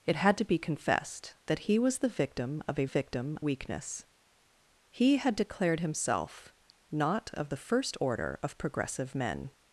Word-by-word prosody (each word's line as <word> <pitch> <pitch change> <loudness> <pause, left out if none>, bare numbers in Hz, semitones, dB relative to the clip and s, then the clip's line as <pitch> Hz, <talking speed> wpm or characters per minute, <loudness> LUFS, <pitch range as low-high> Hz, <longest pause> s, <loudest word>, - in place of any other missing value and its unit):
It 170 - +3
had 200 +1 +6
to 225 - +2
be 180 -4 +3
confessed 160 -3 -1
that 155 0 +1
he 210 0 +3
was 260 +2 +3
the 265 - +2
victim 145 - -3
of 145 - -2
a 135 - +3
victim 135 +1 -2
weakness. 145 -3 -4 0.8
He 270 +3 +6
had 255 -3 +2
declared 180 -6 +1
himself 160 -3 -2 0.4
not 155 +9 +1
of 150 -1 -5
the 140 - -4
first 250 - 0
order 105 - -1
of - - -5
progressive 135 +1 -3
men. 110 - -3
155 Hz, 160 wpm, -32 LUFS, 135-215 Hz, 0.8 s, had